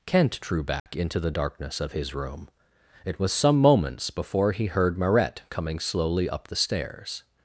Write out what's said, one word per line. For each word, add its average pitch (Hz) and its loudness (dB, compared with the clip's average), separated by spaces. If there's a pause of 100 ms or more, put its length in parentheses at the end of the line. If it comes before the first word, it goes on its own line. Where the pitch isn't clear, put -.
Kent 175 2
drew 80 -2
back 71 -6
into 87 -2
the 82 -2
darkness 73 -4
of 73 -4
his 71 -6
room. 69 -8 (560)
It 92 -6
was 95 0
some 147 4
moments 104 4
before 98 0
he 107 -2
heard 90 2
Marette 95 2
coming 80 -4
slowly 85 0
up - -6
the - -8
stairs. - -6 (200)